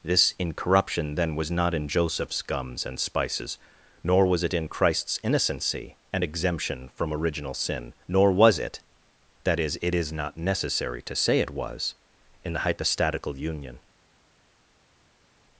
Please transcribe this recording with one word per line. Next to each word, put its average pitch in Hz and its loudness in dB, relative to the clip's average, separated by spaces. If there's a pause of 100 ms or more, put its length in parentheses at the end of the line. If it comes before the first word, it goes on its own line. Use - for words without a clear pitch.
This 85 2
incorruption 85 0
then 80 0
was 78 -2
not 87 2
in 76 -2
Joseph's - 0
gums 65 -6
and 65 -8
spices, - -4 (460)
nor 92 6
was 90 2
it 85 0
in 82 0
Christ's - 0
innocency, 71 -2 (140)
and 95 0
exemption 80 -2
from 80 -2
original 73 -2
sin, 62 -6 (140)
nor 95 6
was 101 8
it 58 -6 (600)
(that 82 2
is, 76 -2
it 87 0
is 80 0
not 76 -6
necessary 73 -2
to - -8
say 127 2
it 85 -2
was) 58 -6 (480)
in 87 -4
the - -2
hypostatical 80 -2
union. 71 -6 (1800)